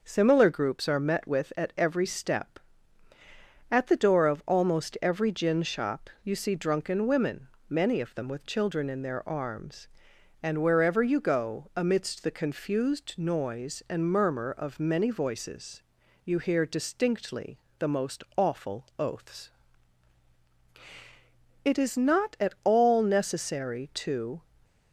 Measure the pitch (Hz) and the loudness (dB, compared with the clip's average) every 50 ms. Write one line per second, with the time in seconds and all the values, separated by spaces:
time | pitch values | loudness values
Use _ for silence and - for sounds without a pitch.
0 | _ - - 208 202 233 285 277 233 170 151 - 143 135 131 - - - 147 139 | _ -2 2 4 6 8 8 8 8 6 6 2 -2 -2 -2 -2 -2 -2 0 0
1 | 143 151 160 - - - 143 135 135 - - - 170 - - - 175 160 165 175 | 2 0 0 -2 -2 -2 -2 -2 -2 -4 -6 -6 -6 -6 -2 0 0 0 0 -2
2 | 185 - - - - - 151 107 - _ _ - _ _ - _ _ _ _ _ | -2 -2 -4 -6 -4 -2 -2 -2 -4 _ _ -20 _ _ -20 _ _ _ _ _
3 | - - - _ - - - - - - _ - - - 233 247 247 - 359 - | -20 -20 -20 _ -20 -20 -20 -20 -20 -20 _ -20 -6 0 0 0 4 2 2 4
4 | - 202 190 175 160 151 147 151 - - 190 180 180 185 165 160 - - - - | 6 6 6 6 6 4 2 0 0 0 2 2 4 2 0 0 -2 -6 -8 -2
5 | - 180 175 190 220 220 180 - 170 165 160 165 165 - - - 117 101 110 - | -2 -2 0 0 0 -2 0 0 0 0 2 0 0 -2 -4 -4 -4 -4 -4 -6
6 | - - - _ _ 196 196 - - 208 196 160 - 160 151 156 - - 185 196 | -10 -20 -20 _ _ -6 -6 -4 -2 -4 -4 -2 -2 -2 -2 -2 -2 -4 -2 -2
7 | 214 233 277 277 220 135 104 - 131 - - _ _ - 143 160 180 233 254 156 | 0 2 2 2 2 0 -2 -8 -16 -20 -20 _ _ -4 0 0 2 2 0 -2
8 | 120 - _ - 123 127 135 147 _ - - 220 208 202 170 156 143 139 131 135 | -4 -6 _ -8 -8 -6 -8 -10 _ -6 -4 -2 -2 -2 -2 -2 -4 -4 -6 -6
9 | 135 131 127 127 - - 160 147 131 123 110 104 - - - - - - - - | -6 -6 -6 -6 -6 -6 -6 -4 -4 -6 -6 -8 -12 -14 -16 -18 -20 -20 -20 -20
10 | _ - - _ _ _ _ _ - 160 156 156 156 165 165 165 165 170 175 226 | _ -20 -20 _ _ _ _ _ -4 -2 -2 2 2 4 6 6 4 4 4 2
11 | 240 240 285 285 - - 143 123 117 113 110 131 143 - _ 185 175 175 190 185 | 2 2 2 2 2 2 0 0 0 -4 -8 -10 -14 -10 _ -2 0 2 2 2
12 | 190 - - - - 165 - - 165 147 147 - - - 202 220 240 269 285 277 | 0 -4 -10 -4 -6 -6 -4 -2 -4 -4 -4 -6 -6 -2 0 0 2 0 -2 -4
13 | _ - - - 165 170 175 160 139 123 117 120 123 143 - - - - 175 170 | _ -12 -8 -4 -2 -2 0 -2 -2 -4 -6 -8 -8 -10 -10 -12 -8 -6 -2 0
14 | 165 170 180 202 208 180 143 120 113 131 - - 147 143 127 - 156 160 160 165 | 0 2 2 2 2 2 0 -2 -4 -6 -6 -6 -8 -10 -6 -4 -2 0 0 2
15 | 208 247 226 170 147 131 113 - - - 80 - - - - - _ _ _ _ | 0 0 0 -2 -2 -2 -2 -6 -10 -12 -12 -14 -14 -18 -18 -20 _ _ _ _
16 | _ _ _ _ _ 180 175 170 - 190 170 165 160 151 - 160 - - - - | _ _ _ _ _ -4 -4 -2 0 0 2 2 0 0 -2 -6 -6 -6 -2 0
17 | 254 247 233 - - - - 117 - - - _ _ _ _ _ 170 151 143 135 | 0 0 0 -2 -6 -10 -10 -10 -10 -12 -16 _ _ _ _ _ -4 -2 -2 -2
18 | 131 139 - - - _ _ - 196 165 139 - - 101 101 117 - _ _ - | -4 -6 -8 -14 -18 _ _ 0 2 2 0 -4 -8 -10 -10 -10 -12 _ _ -4
19 | 151 127 - - _ - - - - - _ _ _ _ _ _ _ _ _ _ | -4 -4 -4 -8 _ -20 -20 -20 -20 -20 _ _ _ _ _ _ _ _ _ _
20 | _ _ _ _ _ _ _ _ _ _ _ _ _ _ _ - - - - - | _ _ _ _ _ _ _ _ _ _ _ _ _ _ _ -20 -20 -20 -20 -20
21 | - - - - _ _ _ _ _ _ _ _ _ 285 269 277 277 247 - 247 | -20 -20 -20 -20 _ _ _ _ _ _ _ _ _ 0 2 2 0 0 0 0
22 | 247 277 311 381 415 427 - _ 202 185 - _ _ 202 214 233 240 240 233 226 | 2 4 4 2 2 -2 -2 _ -2 -2 -2 _ _ 4 6 6 6 6 6 4
23 | 220 202 196 196 196 - - 165 - - 160 139 135 127 117 123 135 147 _ - | 4 4 2 2 2 0 -6 -6 -6 -6 -6 -6 -4 -6 -6 -8 -8 -10 _ -8
24 | - 165 143 120 113 117 139 165 _ _ _ _ _ _ _ _ _ _ | -4 -4 -2 -2 -4 -6 -8 -12 _ _ _ _ _ _ _ _ _ _